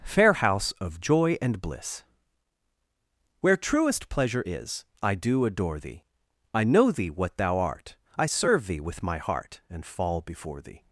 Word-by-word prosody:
Fair 210 +1 +7
house 100 - +1
of 85 -3 -9
joy 165 - +3
and 120 -6 -2
bliss 80 -7 -8 1.4
Where 190 +3 +5
truest 295 +1 +1
pleasure 125 -3 -1
is, 90 -3 -7 0.2
I 100 -2 +1
do 125 +5 +1
adore 90 -7 -3
thee; - - -15 0.5
I 110 -1 +2
know 225 - +6
thee 90 - -4
what 90 +3 -5
thou 90 -2 +1
art, 90 -3 -4 0.2
I - - +3
serve - - +2
thee 90 -5 -5
with 85 +3 -9
my - - -3
heart, - - -6
And 85 -2 -12
fall 85 -2 -4
before 80 -3 -12
thee. - - -20
95 Hz, 165 wpm, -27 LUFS, 85-130 Hz, 1.4 s, Fair